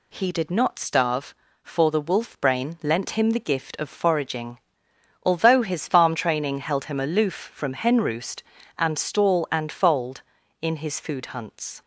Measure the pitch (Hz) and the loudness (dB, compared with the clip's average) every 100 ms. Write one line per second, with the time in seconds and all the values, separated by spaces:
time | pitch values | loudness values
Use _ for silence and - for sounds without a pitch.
0 | _ - 185 170 156 185 262 - - 139 | _ -4 -2 -2 -2 0 0 -2 0 2
1 | 123 127 - - _ _ - - 160 151 | 2 -2 -6 -20 _ _ -8 2 2 2
2 | 147 196 233 - 135 127 139 165 147 170 | 0 0 0 0 0 0 -4 -6 -2 -2
3 | - - 220 226 - 135 - - 151 - | -2 0 0 0 -2 -4 -4 -8 -8 0
4 | 170 156 135 120 120 120 _ _ _ _ | 0 0 -2 -8 -8 -14 _ _ _ _
5 | _ _ - 175 226 262 208 185 - 175 | _ _ -2 4 6 6 2 -4 4 6
6 | 165 160 175 156 147 139 139 143 - 139 | 6 2 -2 -2 -2 -4 -2 -4 -2 -4
7 | 139 185 208 - - - 139 131 233 247 | 0 0 0 -2 -16 -8 -6 -2 0 2
8 | 156 113 - - _ - - - 165 156 | 0 -4 -10 -14 _ -20 -20 -4 -2 -2
9 | - 208 202 180 - 160 156 - 185 143 | -2 2 4 2 0 -2 -4 2 4 4
10 | 123 131 _ _ _ _ 160 156 151 - | -2 -12 _ _ _ _ -6 -4 -6 -6
11 | - 139 - 127 110 - - - | -6 -6 -6 -10 -10 -12 -14 -14